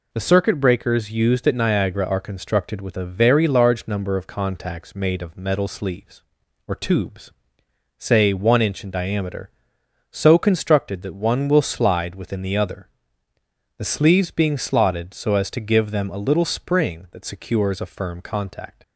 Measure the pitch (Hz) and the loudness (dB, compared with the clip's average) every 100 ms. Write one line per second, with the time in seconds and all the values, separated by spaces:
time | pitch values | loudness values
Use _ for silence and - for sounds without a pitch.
0 | _ 117 - 180 226 151 131 123 120 117 | _ -8 4 4 4 2 4 4 2 -2
1 | 107 110 113 123 151 127 113 104 98 95 | -2 0 2 4 2 2 0 2 0 0
2 | 95 95 - 95 - 104 - 101 98 95 | -2 -2 -4 -12 -2 -2 -2 -10 -8 -8
3 | 90 90 117 147 160 127 120 120 - 101 | -8 2 4 4 4 4 4 2 -4 -4
4 | 98 95 - - 98 95 90 85 - 98 | -2 -2 -4 -6 -4 -4 -8 -10 -12 -4
5 | 95 90 85 87 95 98 101 - 101 87 | -2 -2 -6 -8 -4 -2 -2 -4 -6 -6
6 | _ - _ _ _ _ - 98 - 170 | _ -20 _ _ _ _ -10 -8 0 0
7 | 90 104 - _ _ _ _ _ _ _ | 0 -10 -20 _ _ _ _ _ _ _
8 | - 113 104 95 104 120 107 95 98 90 | 2 4 4 2 2 4 2 -2 -8 -6
9 | 92 104 92 - - _ _ _ _ _ | -2 -4 -4 -8 -14 _ _ _ _ _
10 | _ - 156 165 202 185 - 151 - 95 | _ 2 4 6 4 0 2 2 2 -8
11 | 92 92 110 127 143 147 143 - 110 87 | -8 -2 0 0 2 2 2 0 2 2
12 | 87 92 92 95 95 98 104 - - _ | -2 -10 -10 -6 -2 0 -2 -4 -16 _
13 | _ _ _ _ _ _ _ _ 110 - | _ _ _ _ _ _ _ _ -8 2
14 | 151 185 185 - 156 143 - 127 101 85 | 4 4 2 -2 -2 -2 -2 2 2 0
15 | 85 - 110 101 98 - 104 110 107 104 | -10 -6 -2 0 -2 -6 0 0 2 -4
16 | 98 95 104 160 170 - - 180 127 82 | -4 -4 -2 0 0 -6 -2 -2 -2 -6
17 | 90 90 - 101 - 113 101 95 98 - | -14 -16 -14 -14 -2 0 0 -2 -8 -6
18 | 92 87 - 104 98 - - _ _ | -6 -6 -6 -6 -6 -10 -14 _ _